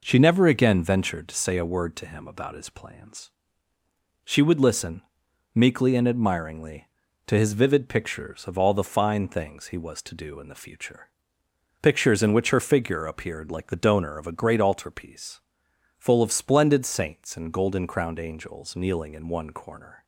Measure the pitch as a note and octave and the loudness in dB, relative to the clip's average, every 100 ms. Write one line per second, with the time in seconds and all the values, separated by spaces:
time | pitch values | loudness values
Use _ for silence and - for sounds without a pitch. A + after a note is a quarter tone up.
0 | - B2+ D#3 F3+ F3 A#2+ A#2+ F#2 E2 F#2+ | 4 6 6 6 4 6 4 4 2 0
1 | F2 E2 D#2+ - - F2+ E2+ F2+ E2+ - | 0 -8 -10 -6 -2 -2 -2 -2 -4 -8
2 | E2+ E2 - - C3+ - - - - - | -16 -14 -16 -12 -12 -12 -18 -20 -20 -20
3 | G#2+ - - _ _ _ _ _ _ _ | -20 -20 -20 _ _ _ _ _ _ _
4 | _ _ - - D3 D#3+ C3 - F2+ E2 | _ _ -2 2 4 4 4 2 -6 -10
5 | _ _ _ _ _ A2+ B2 B2+ B2+ B2 | _ _ _ _ _ 4 4 4 2 2
6 | B2 A#2+ G#2+ F2 D#2 D#2+ D#2 D2+ _ _ | 2 2 0 0 -6 -12 -14 -14 _ _
7 | _ _ - G#2+ G#2+ G#2 C3+ C#3+ B2 A2+ | _ _ 0 2 2 2 4 4 2 -4
8 | - - D2 - - F#2 F#2+ G2+ F#2+ - | -4 -10 -12 -14 -8 2 2 2 0 0
9 | G#2 G#2 F#2 F2 D2+ D2+ - F2+ D#2+ D2+ | 0 0 -2 -6 -8 -14 -12 -10 -10 -12
10 | - E2+ D#2 C#2+ C#2+ C2+ - - - - | -14 -14 -14 -14 -16 -18 -20 -16 -16 -16
11 | - _ _ _ _ _ _ _ D3+ C#3+ | -20 _ _ _ _ _ _ _ 0 4
12 | B2+ G#2 G#2+ A2 - B2+ - C#3+ A#2 E2+ | 2 4 4 4 2 0 2 2 2 -6
13 | D#2 - F#2 D#2+ D#2 E2 - F2 A2 G#2 | -6 -8 -10 -10 -10 -12 -8 0 2 4
14 | D#2 D2+ D#2+ E2 A2+ A2+ G2 F#2+ - - | 0 -8 -10 -2 0 2 2 0 -8 -16
15 | - - - - _ _ _ _ _ _ | -20 -18 -18 -18 _ _ _ _ _ _
16 | - A#2+ A2 - - C#3 D3+ C#3+ B2+ - | 2 4 4 0 2 4 6 4 2 -4
17 | D#2+ - - - E2 F#2 F#2+ F#2 F2+ - | -6 -8 -16 -12 -8 -2 -2 -2 -4 -4
18 | E2+ D#2+ E2 D#2 - C#2+ C#2+ - F#2 F2 | -6 -6 -10 -12 -14 -16 -12 -4 -2 -2
19 | D2+ D#2 E2 E2+ D#2 - - D2+ - - | -6 -12 -8 -6 -8 -14 -18 -20 -20 -20